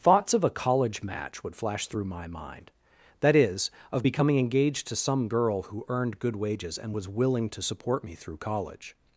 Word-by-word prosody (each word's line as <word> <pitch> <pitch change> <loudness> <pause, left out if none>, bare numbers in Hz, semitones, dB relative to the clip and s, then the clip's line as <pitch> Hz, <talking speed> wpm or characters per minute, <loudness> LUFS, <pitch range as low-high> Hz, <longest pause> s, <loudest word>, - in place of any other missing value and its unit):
Thoughts 195 +5 +7
of 235 - +4
a - - +5
"college 125 -5 +1
match" 95 -2 -8
would - - -8
flash 105 -3 -3
through 105 -2 -5
my 85 -2 -8
mind 80 -2 -13 0.5
that 150 +2 +6
is, 100 -11 +5 0.2
of 130 - -1
becoming 140 +2 +4
engaged 135 +3 +2
to 115 - -5
some 130 +1 +2
girl 110 -4 +1
who 110 +3 -10
earned 125 -5 -2
good 120 -4 -2
wages 105 -5 -4
and 110 -2 -8
was 105 -3 -5
willing 115 +1 +1
to - - -10
support - - -1
me - - -11
through 80 - -13
college. 105 0 -6
115 Hz, 195 wpm, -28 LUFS, 100-130 Hz, 0.5 s, Thoughts